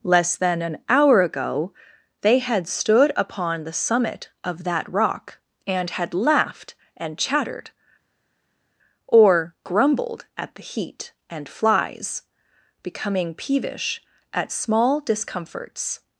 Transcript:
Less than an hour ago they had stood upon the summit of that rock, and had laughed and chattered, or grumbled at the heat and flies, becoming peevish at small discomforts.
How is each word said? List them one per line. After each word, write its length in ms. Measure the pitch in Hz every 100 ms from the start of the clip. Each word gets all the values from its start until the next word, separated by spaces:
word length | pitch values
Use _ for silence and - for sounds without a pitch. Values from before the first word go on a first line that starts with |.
Less 320 | 180 175 170
than 260 | - 180 170
an 180 | 170 156 -
hour 320 | 262 294 220
ago 520 | 175 139 127 127 175 _ - _ _ _
they 180 | 208 254
had 280 | 254 214 170
stood 440 | - - 220 294
upon 500 | - 196 - 170 165
the 80 | 156
summit 560 | - - 240 226 - - _
of 200 | - 165
that 280 | 175 170 -
rock, 460 | 180 214 - - - _ _ -
and 240 | 185 175
had 220 | - 175
laughed 640 | 175 254 285 - - - - _ _
and 200 | 165 160
chattered, 540 | - 285 - - - _ _ _ _ _ _ _ _ _ _ _ _ _ -
or 480 | 226 214 170 165 _
grumbled 600 | - 185 285 262 - - - -
at 180 | -
the 80 | -
heat 500 | - - 165 - - _ _
and 200 | 160 147
flies, 760 | - 220 196 80 - - - _ _ _ _ _ _
becoming 500 | 180 - 208 196 170
peevish 680 | 165 - 269 - - - - _ _ _
at 180 | - -
small 480 | - - 220 247 294
discomforts. 1040 | 294 214 - 180 165 - - - - - _